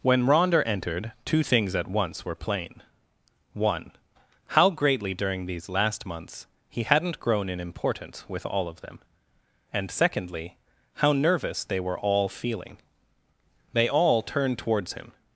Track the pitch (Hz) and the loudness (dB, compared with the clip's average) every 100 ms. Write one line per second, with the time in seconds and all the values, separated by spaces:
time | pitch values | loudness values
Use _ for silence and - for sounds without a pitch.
0 | 131 127 123 151 180 170 113 101 90 85 | 4 4 6 4 4 2 2 -2 -2 -4
1 | 113 - - 160 151 120 98 90 85 104 | -6 -10 0 0 4 2 2 -2 -2 -2
2 | 87 85 90 82 - 101 87 - - _ | -2 -4 -8 -6 -4 -4 -6 -16 -20 _
3 | _ _ _ _ _ 104 107 85 - _ | _ _ _ _ _ 0 0 0 -8 _
4 | _ _ _ _ - 151 185 160 143 131 | _ _ _ _ 0 4 4 4 0 2
5 | 101 92 98 92 92 87 - 92 107 - | -2 -2 -2 -2 -4 -6 -4 0 0 -2
6 | 92 82 82 - - _ _ - 113 151 | -8 -8 -10 -16 -18 _ _ -6 2 2
7 | 175 - - 104 95 90 87 - 139 110 | 2 -4 0 0 0 -4 -6 -4 -4 -4
8 | 82 - - 90 - 101 87 80 - - | -10 -14 -8 -6 -2 -2 -2 -6 -16 -16
9 | _ _ _ _ _ _ _ 107 95 - | _ _ _ _ _ _ _ -4 -4 0
10 | 175 120 87 85 82 _ _ _ _ - | 0 0 -6 -8 -10 _ _ _ _ 0
11 | 147 143 151 175 87 82 - 95 90 90 | 2 4 2 0 -2 -6 -4 -2 -2 -2
12 | 101 101 98 - 120 107 80 80 _ _ | 2 2 0 -2 -4 -4 -8 -16 _ _
13 | _ _ _ _ _ _ _ 120 113 143 | _ _ _ _ _ _ _ 2 4 4
14 | 170 117 - 143 135 120 113 107 90 - | 4 4 2 -2 0 -2 0 0 0 -10
15 | - _ _ | -12 _ _